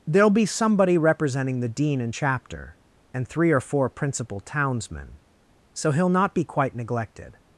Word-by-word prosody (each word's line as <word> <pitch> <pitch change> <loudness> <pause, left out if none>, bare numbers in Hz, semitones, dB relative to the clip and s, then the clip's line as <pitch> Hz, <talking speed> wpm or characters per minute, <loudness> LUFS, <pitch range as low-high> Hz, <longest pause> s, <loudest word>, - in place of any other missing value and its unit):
There'll 200 +7 +6
be 220 +2 +4
somebody 200 -4 +3
representing 140 -5 +1
the 120 0 -3
Dean 140 +3 -1
and 115 -1 -5
Chapter, 115 - -5 0.3
and 125 -2 -5
three 165 +1 +1
or 130 - +4
four 135 -2 -1
principal 125 -8 -6
townsmen, 100 - -5 0.6
so 155 - 0
he'll 180 +5 +2
not 185 +1 +2
be 175 -4 0
quite 130 -1 -2
neglected. 115 -2 -8
140 Hz, 160 wpm, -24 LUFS, 120-165 Hz, 0.6 s, There'll